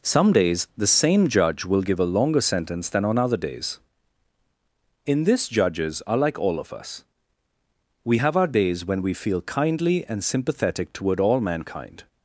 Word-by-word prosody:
Some 210 -1 +4
days 85 - +2
the 105 - -2
same 170 - +6
judge 80 - +1
will 95 +1 0
give 95 -1 -2
a 90 - +2
longer 135 - +1
sentence 85 -4 -2
than 100 +1 -1
on 110 +3 0
other 125 -1 +1
days. - - -6 1.3
In 145 +2 +1
this 245 +4 +2
judges 80 -2 -1
are 110 +3 -1
like 150 +2 0
all - - -2
of - - -11
us. - - -12 1.0
We 115 0 +2
have 150 +7 0
our 185 0 +3
days 90 - 0
when 95 0 -2
we 95 0 -2
feel 90 -2 -4
kindly 160 - -1
and 105 -3 -6
sympathetic 130 +7 -2
toward 95 -1 -3
all 105 +7 +3
mankind. 85 -8 -7
105 Hz, 170 wpm, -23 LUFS, 90-145 Hz, 1.3 s, same